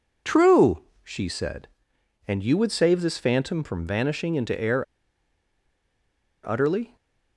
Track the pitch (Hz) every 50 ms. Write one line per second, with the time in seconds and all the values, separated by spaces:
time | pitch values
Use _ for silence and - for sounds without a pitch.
0 | _ _ _ _ _ - - 311 349 370 370 285 170 113 87 - _ _ _ _
1 | _ - - - 101 85 - - - - - - - _ _ _ _ _ _ _
2 | _ _ _ _ _ - 98 98 95 117 143 190 233 220 - - 170 170 180 180
3 | 170 165 - - - 127 120 131 131 - 185 165 147 - - 87 85 82 101 107
4 | 123 143 151 - - 170 165 143 117 107 104 - 113 110 120 135 - _ _ _
5 | _ _ _ _ _ _ _ _ _ _ _ _ _ _ _ _ _ _ _ _
6 | _ _ _ _ _ _ _ _ - - 107 120 139 151 175 220 233 - _ _
7 | _ _ _ _ _ _ _